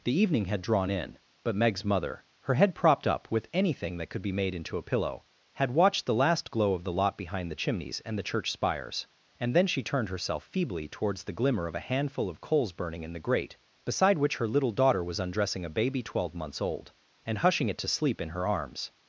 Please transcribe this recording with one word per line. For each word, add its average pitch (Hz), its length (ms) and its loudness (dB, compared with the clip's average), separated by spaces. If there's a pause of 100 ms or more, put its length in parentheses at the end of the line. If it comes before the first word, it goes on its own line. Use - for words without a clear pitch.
The 131 160 2
evening 170 260 4
had 92 180 -2
drawn 98 260 2
in, 85 300 -4 (240)
but 113 120 0
Meg's 107 300 2
mother, 90 400 0 (160)
her 127 140 0
head 175 180 4
propped - 320 4
up 85 240 0
with 110 240 0
anything 147 440 0
that 85 120 -6
could 101 140 -6
be 101 80 -2
made 95 240 0
into 85 220 -6
a 85 60 -4
pillow, 82 420 -2 (280)
had 127 200 0
watched 180 320 4
the 123 80 2
last 147 360 2
glow 107 220 4
of 87 120 -2
the 90 80 -2
lot 95 260 2
behind 90 340 -4
the 76 40 -6
chimneys 85 460 -4
and 110 160 -4
the 98 60 -4
church - 260 -4
spires, 76 580 -4 (300)
and 123 160 -2
then 180 120 4
she 135 180 -2
turned 120 240 -2
herself 87 360 -4
feebly 101 440 -4
towards 101 360 -4
the 92 100 -6
glimmer 110 340 0
of 82 80 -6
a 87 100 -6
handful 131 440 -2
of 80 100 -12
coals 127 320 0
burning 82 320 -6
in 82 80 -8
the 85 80 -6
grate, 101 380 -2 (260)
beside 185 340 2
which 143 200 0
her 113 100 0
little 127 240 2
daughter 110 320 4
was 87 160 -4
undressing 92 460 -2
a 82 40 -4
baby 123 320 0
twelve 90 320 -2
months 80 280 -6
old, 87 320 -4 (320)
and 110 140 -2
hushing 170 280 2
it 95 80 -2
to - 120 -6
sleep - 340 -2
in 82 80 -4
her 90 180 -2
arms. 76 440 -4 (160)